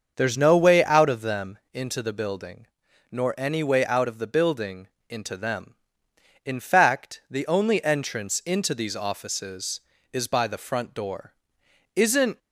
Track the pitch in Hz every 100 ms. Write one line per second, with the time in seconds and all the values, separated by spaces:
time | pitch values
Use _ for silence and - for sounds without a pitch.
0 | _ - 131 120 147 175 175 175 156 151
1 | 156 120 110 104 95 104 _ 123 131 131
2 | 110 104 104 98 90 90 113 _ _ _
3 | _ 120 127 - 135 160 147 131 127 123
4 | 123 110 110 156 170 147 101 92 95 _
5 | _ 117 101 95 110 104 - _ _ _
6 | _ _ _ _ - 127 - 185 147 135
7 | - - _ 131 143 180 214 202 151 147
8 | 135 113 101 - - 190 190 123 107 104
9 | 101 98 104 - 98 95 - - _ _
10 | _ 131 117 127 113 104 - 127 117 -
11 | 101 92 - _ _ _ _ _ _ -
12 | 220 277 247 - _